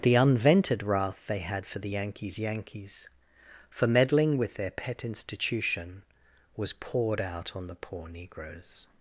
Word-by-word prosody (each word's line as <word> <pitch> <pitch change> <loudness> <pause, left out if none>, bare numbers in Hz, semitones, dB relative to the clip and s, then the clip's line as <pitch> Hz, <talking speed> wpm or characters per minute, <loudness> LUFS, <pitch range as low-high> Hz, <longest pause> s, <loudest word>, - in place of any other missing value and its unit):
The 120 -1 +6
unvented 130 - +6
wrath 95 -2 -2
they 105 -2 -2
had 95 +2 -5
for 100 - -9
the 100 0 -7
Yankees 100 0 -6
Yankees, 110 -2 -7 0.6
for - - 0
meddling 140 +5 +5
with 115 -5 -1
their 95 -2 -5
pet 125 -1 -7
institution, 105 -4 -3 0.5
was - - -4
poured 110 -3 -2
out 90 0 -6
on 90 -1 -8
the 90 -1 -13
poor 85 -2 -12
Negroes. 85 0 -14
105 Hz, 145 wpm, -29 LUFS, 95-120 Hz, 0.6 s, The